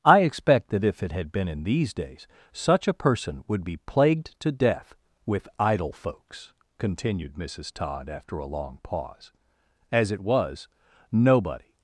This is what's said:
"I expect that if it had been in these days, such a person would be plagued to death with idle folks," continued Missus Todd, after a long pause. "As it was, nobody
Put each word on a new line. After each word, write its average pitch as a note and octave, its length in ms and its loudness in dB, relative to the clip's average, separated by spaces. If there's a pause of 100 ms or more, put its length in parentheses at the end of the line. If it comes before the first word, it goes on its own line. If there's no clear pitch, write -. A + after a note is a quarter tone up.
"I F3+ 180 10
expect C#3+ 480 2
that G2+ 140 0
if G#2 200 0
it F2 80 -4
had D#2+ 200 -6
been F#2+ 160 -2
in D2+ 160 -6
these B2+ 300 0
days, - 340 -10 (260)
such - 360 2
a F#3 60 0
person F2+ 540 -2
would G2+ 160 -2
be E2+ 120 -6
plagued D#3 640 0
to D#3 100 -2
death B2+ 440 0 (320)
with G2+ 200 -2 (120)
idle G2+ 340 0
folks," - 640 -14 (240)
continued F2+ 580 -4
Missus - 340 -10
Todd, C#2 380 -8
after D2+ 300 -10
a C#2+ 80 -8
long C#2+ 360 -8
pause. - 480 -10 (600)
"As A#2 180 2
it G2+ 120 -6
was, F#2+ 460 -2 (440)
nobody A2+ 600 2 (100)